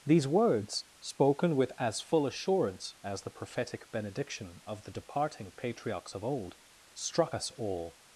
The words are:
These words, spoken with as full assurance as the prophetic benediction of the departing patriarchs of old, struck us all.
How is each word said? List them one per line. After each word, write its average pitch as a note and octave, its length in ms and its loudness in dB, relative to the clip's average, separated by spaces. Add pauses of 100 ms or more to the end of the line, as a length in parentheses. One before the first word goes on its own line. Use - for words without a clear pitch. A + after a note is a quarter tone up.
These D3 240 6
words, D3+ 580 2 (140)
spoken D3 560 4
with C3 220 4
as A#2+ 220 -2
full D#3 260 2
assurance B2+ 760 0
as G2+ 200 -6
the - 80 -8
prophetic - 600 -8
benediction G2+ 720 -6
of G#2 180 -8
the - 80 -12
departing A#2 600 -4
patriarchs - 640 -6
of F#2+ 80 -6
old, A#2 320 -4 (380)
struck - 420 0
us - 180 -4
all. F2+ 460 -6 (180)